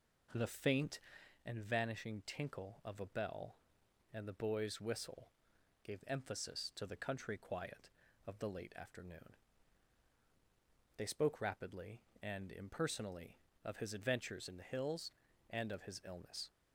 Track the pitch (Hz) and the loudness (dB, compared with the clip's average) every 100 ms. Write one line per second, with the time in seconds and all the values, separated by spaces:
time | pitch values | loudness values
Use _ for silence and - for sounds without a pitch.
0 | _ _ - 117 113 - 143 135 151 - | _ _ -4 0 0 6 8 8 4 -2
1 | - - - - - 117 104 117 117 110 | -12 -18 -18 -10 -4 -4 4 4 4 2
2 | 113 107 - - 147 - 95 - 110 101 | -2 -4 -4 -2 -2 -2 -6 -6 -6 -4
3 | 95 - 104 - 92 - _ _ _ _ | -2 0 0 -2 -6 -10 _ _ _ _
4 | _ 110 104 95 110 107 107 - 104 113 | _ -4 -4 0 4 4 4 2 0 0
5 | - - - _ _ - _ _ - 101 | -2 -8 -14 _ _ -20 _ _ -6 -6
6 | - 139 131 104 - - - - 95 90 | 0 -2 0 -2 0 -2 -4 -2 -4 -2
7 | - 135 - 104 - 90 90 - - - | 0 0 0 -2 0 -2 -2 -8 -16 -20
8 | - - - 98 110 90 - - 95 - | -20 -10 -10 -2 0 0 -4 -8 -8 -8
9 | 90 82 - - _ - - - _ _ | -8 -10 -12 -20 _ -20 -20 -20 _ _
10 | _ _ _ _ _ _ _ - _ - | _ _ _ _ _ _ _ -20 _ -4
11 | 107 - 151 - 107 92 95 98 95 117 | -2 6 6 6 2 2 -4 -4 -6 -8
12 | - - 104 98 95 - 98 - 160 - | -14 -6 -2 -2 -4 -6 -6 0 0 2
13 | 104 87 82 - - _ 113 107 107 107 | -2 -4 -8 -14 -20 _ -6 -2 -2 0
14 | 113 123 - 92 - 90 - 131 139 165 | 4 4 2 -4 -6 -8 -2 0 2 0
15 | - - _ _ - 113 113 98 - 98 | -4 -10 _ _ -4 0 0 -2 -4 -6
16 | - 87 - - - _ _ | -6 -8 -6 -6 -6 _ _